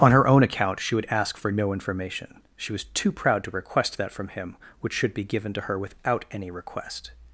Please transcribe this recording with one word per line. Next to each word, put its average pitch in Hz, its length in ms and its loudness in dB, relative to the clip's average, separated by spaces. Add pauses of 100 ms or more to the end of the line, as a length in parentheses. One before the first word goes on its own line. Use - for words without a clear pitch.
On 131 100 10
her 131 140 8
own 135 160 8
account 98 380 0
she - 160 -2
would 110 160 0
ask 107 260 -2
for 104 140 -4
no 101 220 0
information. 95 680 -8 (160)
She - 160 -8
was 101 120 -8
too - 260 -2
proud 104 320 0
to - 80 -10
request - 480 -2
that 98 140 -6
from 98 160 -8
him 90 280 -10 (240)
which 113 140 -4
should 113 180 0
be 104 120 -6
given 104 280 -4
to 98 100 -6
her 98 160 -4
without 107 540 -4
any 98 180 -8
request. - 600 -12 (220)